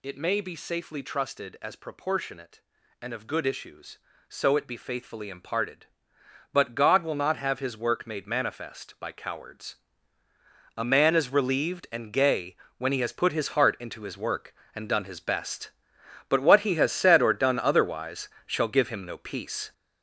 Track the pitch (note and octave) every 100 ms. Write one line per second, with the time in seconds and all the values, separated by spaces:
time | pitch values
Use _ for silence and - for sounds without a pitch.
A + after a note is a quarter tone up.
0 | C3+ C3+ D#3+ G#3 F3+ E3+ - E3+ - D#3
1 | C3 C#3+ C3+ - G2 - A2 A2 - G#2
2 | - F#3+ - E2+ E2+ - _ _ _ _
3 | B2 A2+ A2 D#3 C3+ B2 - D2+ - -
4 | _ _ _ - C#3+ D3 C#3+ A#2+ - B2
5 | - A2 G#2 F2+ - A2+ G2 D#2 - _
6 | _ _ - - _ C#3+ C3 A#2+ D3 F#3
7 | E3 D3 D3 C3+ C#3 C3+ C3 A2 A#2 A#2
8 | A2+ G#2 F#2+ A#2+ A#2+ - D#2+ - - -
9 | E2+ - F#2 E2 C2 D2 - - _ _
10 | _ _ _ _ _ _ _ - A#2+ C3+
11 | D3+ E3 C3 C#3 B2+ C3 D#3+ F3+ - A#2+
12 | A2 B2+ C#3 A2+ F2+ _ - _ B2+ C3+
13 | A#2+ - F3 D#3 C#3 - B2+ - A#2+ A2+
14 | G2+ F#2 A2+ G#2 - _ _ - G#2+ A2
15 | F#2+ F2+ - F#2 - - - _ _ _
16 | - - _ C3 C#3 G3+ A3 D#3+ B2+ -
17 | F#3 E3 A#2+ G#2 C3+ B2 C3+ D#3+ F#2+ D#2+
18 | E2 E2+ - - - - A2+ C3+ A#2+ G#2+
19 | F2+ E2+ - C3 F2 - - _ _ _